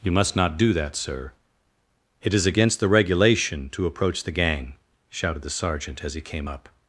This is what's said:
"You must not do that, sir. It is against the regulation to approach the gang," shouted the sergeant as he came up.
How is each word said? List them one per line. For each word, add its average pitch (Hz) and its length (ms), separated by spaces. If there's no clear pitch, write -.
"You 95 100
must 95 240
not 90 220
do 110 160
that, 73 220
sir. 65 380
It 98 120
is 98 120
against 107 340
the 107 80
regulation 95 800
to 92 160
approach 90 380
the - 80
gang," 78 420
shouted 78 340
the 73 60
sergeant 76 540
as 73 120
he 80 60
came 73 280
up. 69 220